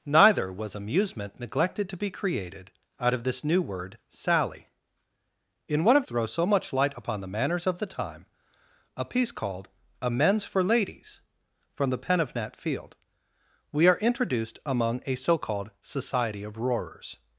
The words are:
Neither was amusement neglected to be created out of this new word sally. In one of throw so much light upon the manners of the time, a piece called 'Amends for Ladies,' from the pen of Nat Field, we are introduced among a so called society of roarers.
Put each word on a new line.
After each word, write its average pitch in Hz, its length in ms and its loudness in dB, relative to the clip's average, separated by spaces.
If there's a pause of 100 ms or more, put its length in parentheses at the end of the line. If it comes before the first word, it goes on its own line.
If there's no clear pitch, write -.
Neither 147 460 6
was 98 220 -6
amusement 107 640 -2
neglected 165 500 -2
to 180 80 -8
be 196 120 -2
created 95 640 -4 (280)
out 123 140 4
of 120 100 -4
this 123 200 -2
new 165 180 2
word 95 360 -6 (120)
sally. 131 580 -2 (1000)
In 151 160 0
one 233 120 6
of 269 100 2
throw 120 240 0
so 165 180 0
much 202 260 0
light 139 240 0
upon 110 240 -4
the 95 80 -6
manners 135 380 -2
of 180 140 0
the 208 80 -4
time, 85 400 -8 (680)
a 131 100 -4
piece 247 260 -2
called 98 360 -6 (340)
'Amends 147 440 2
for 185 180 0
Ladies,' - 580 -2 (520)
from 135 160 0
the 127 80 0
pen 180 220 0
of 135 160 -2
Nat 113 200 -4
Field, - 400 -6 (760)
we 156 160 6
are 180 100 6
introduced 180 680 0
among 120 400 0
a 135 100 -2
so 170 220 2
called 101 340 -6 (100)
society 117 640 -2
of 107 140 -10
roarers. 113 600 -4 (180)